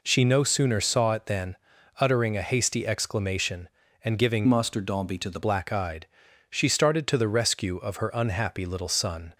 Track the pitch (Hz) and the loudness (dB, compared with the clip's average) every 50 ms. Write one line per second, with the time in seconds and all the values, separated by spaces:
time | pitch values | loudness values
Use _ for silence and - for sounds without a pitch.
0 | _ - - 135 127 123 131 143 143 - - - 143 127 113 101 - - - 127 | _ 2 2 4 4 4 4 4 2 2 2 2 2 2 2 0 0 0 2 2
1 | 117 110 110 110 _ - 104 95 92 92 95 _ _ _ _ _ _ _ _ - | 2 2 0 -2 _ -4 -4 -4 -4 -6 -10 _ _ _ _ _ _ _ _ 0
2 | 139 131 131 120 117 110 107 101 92 - 131 123 110 - - 120 98 117 107 - | 2 2 4 2 2 0 0 -2 -2 0 0 0 0 0 -2 -2 -2 -2 -2 -2
3 | - - - 110 98 95 95 92 - - 95 90 90 - _ _ _ _ _ _ | -4 -4 -2 -2 -2 -2 -2 -2 -2 -4 -4 -8 -12 -18 _ _ _ _ _ _
4 | - 113 113 107 120 117 113 107 104 127 123 117 117 - - 113 98 101 101 98 | -4 -2 2 2 2 2 2 4 4 6 6 4 2 0 -4 -4 -2 -2 -2 -2
5 | 95 92 95 90 - 101 90 85 - 107 101 95 92 - 113 101 92 85 80 80 | -2 -4 -4 -6 -6 -8 -8 -4 -2 0 0 0 -2 -4 -4 -4 -4 -4 -8 -10
6 | - _ _ _ - - - _ _ _ - - - 131 - - 156 151 156 160 | -14 _ _ _ -20 -20 -20 _ _ _ -4 0 0 0 2 4 4 4 4 2
7 | 147 - - 127 113 107 104 117 113 - - - - 92 90 90 - 104 98 - | 0 0 0 2 2 2 2 2 2 2 -2 0 -2 -4 -4 -4 -6 -8 -4 -4
8 | 110 107 - 117 117 113 92 101 113 92 - 95 92 87 90 90 90 87 - - | -4 -4 -2 -2 -2 -2 0 -2 -2 -4 -4 -4 -6 -4 -4 -6 -4 -2 -2 -2
9 | - 98 85 80 85 82 - | -2 -2 -4 -6 -10 -14 -16